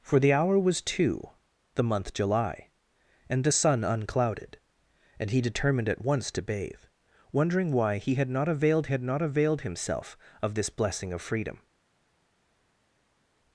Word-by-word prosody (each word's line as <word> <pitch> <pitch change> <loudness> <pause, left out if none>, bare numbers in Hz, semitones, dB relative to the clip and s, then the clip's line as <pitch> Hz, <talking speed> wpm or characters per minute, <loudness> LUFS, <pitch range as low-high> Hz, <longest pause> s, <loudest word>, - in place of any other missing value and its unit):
For 145 -4 +4
the 140 +1 +6
hour 170 +7 +4
was 185 -3 +3
two, - - 0 0.5
the 130 - +2
month 105 -5 -2
July, 105 +3 -1 0.6
and 130 +1 0
the 150 - +4
sun 150 -5 +4
unclouded, 115 +1 -2 0.6
and 110 - -4
he 130 +4 +2
determined 120 -1 +1
at 105 - -3
once 140 -3 0
to - - -4
bathe, 105 -4 -6 0.5
wondering 170 +3 +2
why 110 -5 +2
he 130 +6 -1
had 140 -1 0
not 130 +3 -1
availed 155 -1 +3
had 135 -2 -1
not 130 +4 -2
availed 150 -1 +1
himself 85 - -5 0.2
of 105 0 -2
this 105 -1 -1
blessing 100 -4 -3
of 85 - -7
freedom. 110 +1 -5
130 Hz, 150 wpm, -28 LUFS, 110-150 Hz, 0.6 s, the